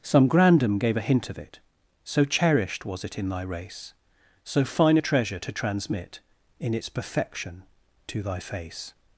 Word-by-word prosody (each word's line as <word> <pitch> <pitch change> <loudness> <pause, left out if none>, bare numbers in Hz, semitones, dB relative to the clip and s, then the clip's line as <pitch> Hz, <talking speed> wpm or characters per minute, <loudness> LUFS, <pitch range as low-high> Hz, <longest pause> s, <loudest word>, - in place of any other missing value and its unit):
Some 135 -3 +6
grandam 165 - +6
gave 115 +1 +1
a 110 - -4
hint 130 -5 +2
of - - -10
it, - - -15 0.4
So 145 -1 +2
cherished 145 - +1
was 95 -2 -8
it - - -8
in 95 -2 -3
thy 90 -1 -5
race, 90 -1 -10 0.5
So 140 -2 +1
fine 160 +2 +4
a 160 - +6
treasure 115 -12 0
to - - -7
transmit 100 -2 -5 0.4
In 115 - -3
its 115 - -4
perfection 95 +2 -6 0.4
to 105 - -6
thy 95 -3 -5
face. 85 -3 -10
110 Hz, 170 wpm, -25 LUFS, 95-140 Hz, 0.5 s, Some